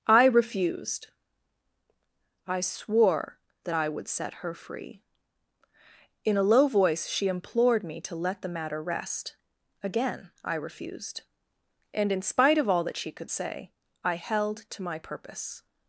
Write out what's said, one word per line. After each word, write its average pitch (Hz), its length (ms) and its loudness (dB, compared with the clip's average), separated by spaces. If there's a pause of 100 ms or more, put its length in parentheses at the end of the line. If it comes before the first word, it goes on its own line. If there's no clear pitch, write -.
I 226 180 8
refused 220 800 2 (1400)
I 185 140 0
swore - 800 2 (240)
that 165 120 -2
I 156 160 0
would 151 180 -6
set - 280 -6
her 170 200 -8
free. - 480 -14 (1200)
In 208 120 2
a 196 60 4
low 233 240 6
voice 190 400 2
she - 200 -2
implored 226 560 0
me 165 180 -10
to - 140 -12
let 180 260 -4
the 180 80 -6
matter 160 320 -6
rest; - 540 -6 (480)
again 202 480 -4 (140)
I - 100 -4
refused, - 680 -10 (680)
and 208 200 0
in 190 80 0
spite 277 360 4
of 254 120 2
all 175 160 4
that - 120 -6
she - 140 -6
could - 200 -12
say, - 440 -8 (300)
I 175 140 0
held 214 540 -4
to - 120 -10
my 165 160 -6
purpose. - 640 -12 (260)